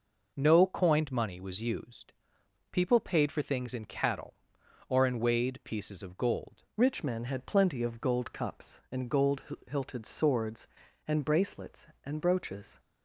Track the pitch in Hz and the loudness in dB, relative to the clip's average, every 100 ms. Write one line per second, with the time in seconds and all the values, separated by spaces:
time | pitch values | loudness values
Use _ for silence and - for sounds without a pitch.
0 | _ _ _ - 143 165 185 - 170 151 | _ _ _ 0 6 6 6 4 4 4
1 | 156 127 107 90 95 92 117 95 - - | 2 -2 -2 -4 -6 -4 -2 -2 -6 -20
2 | - _ _ _ _ _ _ - 175 240 | -20 _ _ _ _ _ _ -2 2 2
3 | - 165 147 - - 127 123 120 110 - | 2 0 2 -2 -2 -4 -4 -8 -8 -2
4 | 127 101 - _ _ _ _ _ _ 131 | -2 -2 -8 _ _ _ _ _ _ 2
5 | 131 120 120 120 123 127 - 107 - 95 | 2 2 2 2 0 -4 -6 -4 -4 -8
6 | 95 95 123 95 - - _ - 254 - | -10 -2 0 0 -4 -20 _ 0 0 2
7 | 143 117 117 131 - 202 190 135 120 117 | -4 -4 -4 -6 0 2 2 2 -4 -2
8 | 135 123 120 - 117 - - - _ 131 | 0 0 -2 -6 -6 -6 -20 -20 _ -6
9 | 123 139 139 139 - 143 - 139 139 123 | -2 2 2 0 -8 -14 -6 -6 -6 -8
10 | 110 - 156 123 110 110 - _ - _ | -10 0 2 2 -2 -8 -18 _ -20 _
11 | - 151 143 156 196 - - - - _ | -2 -2 2 0 0 -6 -14 -16 -20 _
12 | 143 151 175 185 - 101 - - _ _ | -10 -2 0 0 -2 -10 -12 -20 _ _